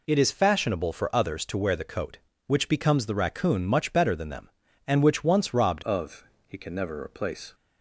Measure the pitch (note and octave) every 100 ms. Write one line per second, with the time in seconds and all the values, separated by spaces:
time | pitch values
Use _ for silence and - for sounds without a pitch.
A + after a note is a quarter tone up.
0 | - D3 C3 - G3 G3+ - F2+ E2+ -
1 | F#2+ A#2+ F#2 D2+ - G2 G2 E2+ D#2+ -
2 | D#2 - _ _ - C#3 - D3 D#3 D3
3 | G#2+ G2+ F2 - F3+ G#2 F2+ C3+ - E3+
4 | B2+ D#2+ D#2 C#2 - _ _ _ - C#3+
5 | D3+ D3 D#3 G3 - B2 G2+ A2+ A2 F#2+
6 | D#2+ - _ _ _ G2 - F#2 F2+ D2+
7 | C2 - G2 - - _ _ _